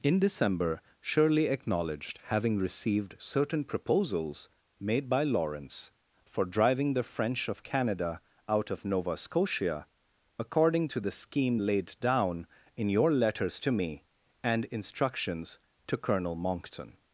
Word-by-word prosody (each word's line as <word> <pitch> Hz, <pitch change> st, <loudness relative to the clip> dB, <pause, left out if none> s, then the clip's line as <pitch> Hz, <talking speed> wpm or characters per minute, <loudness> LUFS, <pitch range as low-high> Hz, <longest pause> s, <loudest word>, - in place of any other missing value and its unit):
In 145 Hz, +6 st, +5 dB
December 95 Hz, -, +2 dB, 0.2 s
Shirley 155 Hz, 0 st, +4 dB
acknowledged 85 Hz, -, -2 dB
having 110 Hz, 0 st, +1 dB
received 100 Hz, +1 st, 0 dB
certain 145 Hz, +2 st, 0 dB
proposals 80 Hz, -, -1 dB, 0.3 s
made 115 Hz, +7 st, 0 dB
by 130 Hz, +3 st, +3 dB
Lawrence 75 Hz, -, -2 dB, 0.3 s
'for -, -, -1 dB
driving 125 Hz, +9 st, +3 dB
the 125 Hz, -1 st, +1 dB
French 120 Hz, +2 st, -1 dB
of -, -, -5 dB
Canada 100 Hz, -, -1 dB, 0.3 s
out 105 Hz, -1 st, +1 dB
of 90 Hz, -4 st, -5 dB
Nova 95 Hz, -3 st, -1 dB
Scotia -, -, 0 dB, 0.5 s
according 165 Hz, 0 st, +3 dB
to 130 Hz, -4 st, -4 dB
the 100 Hz, -2 st, -3 dB
scheme 130 Hz, -4 st, 0 dB
laid 100 Hz, -2 st, 0 dB
down 100 Hz, -10 st, +1 dB, 0.3 s
in 105 Hz, -3 st, -1 dB
your 110 Hz, +12 st, +5 dB
letters 110 Hz, -, +2 dB
to 140 Hz, -, +1 dB
me 85 Hz, -, -2 dB, 0.4 s
and 115 Hz, -1 st, +2 dB
instructions 105 Hz, -, -2 dB, 0.3 s
to -, -, 0 dB
Colonel 90 Hz, -4 st, -1 dB
Monckton. 90 Hz, +1 st, -6 dB
110 Hz, 130 wpm, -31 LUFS, 90-135 Hz, 0.5 s, In